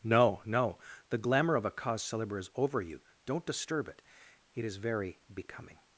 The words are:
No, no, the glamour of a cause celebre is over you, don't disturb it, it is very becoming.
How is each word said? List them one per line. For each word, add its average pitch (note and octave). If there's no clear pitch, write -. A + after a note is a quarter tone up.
No, A2+
no, A2
the A#2+
glamour C3+
of A2
a G2+
cause A2+
celebre G#2
is F#2
over C3+
you, D#2+
don't D#3
disturb D3
it, -
it A#2
is G#2
very G2+
becoming. -